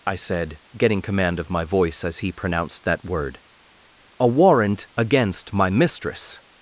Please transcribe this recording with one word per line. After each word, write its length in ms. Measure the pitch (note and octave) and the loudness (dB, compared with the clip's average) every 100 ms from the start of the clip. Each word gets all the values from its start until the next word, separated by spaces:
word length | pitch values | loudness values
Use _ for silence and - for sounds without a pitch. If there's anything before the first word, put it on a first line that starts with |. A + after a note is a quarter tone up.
I 100 | - | -6
said, 440 | F#2+ - F2+ E2 D#2 _ A2 | -6 -4 -2 -4 -10 _ -2
getting 240 | A#2 G2+ | 0 0
command 380 | G2 G2 F2+ F2 | -2 0 0 -2
of 100 | D#2+ | -4
my 160 | F2 | -4
voice 400 | E2 F#2+ E2+ - | 0 2 2 0
as 140 | F2 - | -4 -4
he 120 | G2 | -6
pronounced 520 | - F#2 E2+ E2+ - | -6 -4 -4 -4 -4
that 200 | - E2 | -2 -2
word 380 | E2+ F2+ C#2 - _ _ _ - _ _ _ _ | -2 -4 -4 -10 _ _ _ -20 _ _ _ _
"a 80 | B2 | 2
warrant 600 | C3 F#3+ C#3 G#2 G2+ - | 6 6 6 4 0 -4
against 580 | - A#2 C3+ G#2+ - - | -4 2 2 2 -2 -4
my 180 | G2 F#2 | 0 2
mistress!" 720 | G2+ E3+ - - - - - - _ | 4 2 0 -6 -6 -8 -8 -18 _